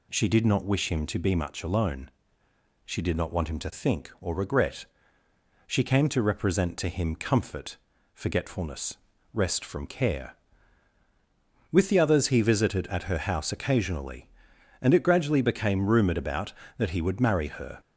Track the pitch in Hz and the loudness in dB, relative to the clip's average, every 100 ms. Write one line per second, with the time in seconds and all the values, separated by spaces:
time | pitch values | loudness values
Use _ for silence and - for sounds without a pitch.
0 | _ - 101 110 110 101 85 98 - 80 | _ -2 2 4 4 2 0 -2 0 -2
1 | 76 87 87 90 73 - 82 104 101 67 | -2 -2 0 0 -2 -6 -2 0 0 -4
2 | 67 _ _ _ _ _ _ _ - - | -12 _ _ _ _ _ _ _ -8 -4
3 | 85 82 82 82 80 78 - - 147 82 | -2 0 0 0 -2 -4 -6 -4 -2 -2
4 | - - 90 82 98 135 76 - - _ | -6 -10 -6 -4 0 0 0 -4 -18 _
5 | _ _ _ _ _ _ _ - - 131 | _ _ _ _ _ _ _ -2 2 2
6 | 147 131 107 101 101 90 87 - 90 90 | 2 2 0 0 0 0 -2 -2 -6 -2
7 | 82 80 - 127 - 71 - - _ _ | -4 -4 0 0 0 -12 -12 -18 _ _
8 | _ _ - 87 - - 80 67 - - | _ _ -4 -4 -4 -8 -8 -8 -12 -12
9 | _ _ _ 110 90 - - 76 71 - | _ _ _ -2 0 -2 -6 -10 -10 -2
10 | 123 71 64 - _ _ _ _ _ _ | -2 -2 -8 -18 _ _ _ _ _ _
11 | _ _ _ _ _ _ _ 170 190 190 | _ _ _ _ _ _ _ 2 4 4
12 | 151 151 - 123 107 104 107 95 87 92 | 6 4 4 4 4 4 2 0 -2 -6
13 | - 82 104 82 - - - 131 92 80 | -2 -2 -2 -4 -4 -6 0 0 0 -4
14 | 67 64 - - _ _ _ _ 123 170 | -6 -12 -18 -20 _ _ _ _ 2 4
15 | 147 175 147 147 120 - 110 95 98 117 | 4 2 4 2 2 0 0 2 4 4
16 | 95 82 71 71 101 - - - 101 87 | 4 2 -2 -6 -6 -12 -20 -6 -4 0
17 | 85 98 123 95 73 - 67 - _ | -2 0 0 0 -2 -8 -12 -14 _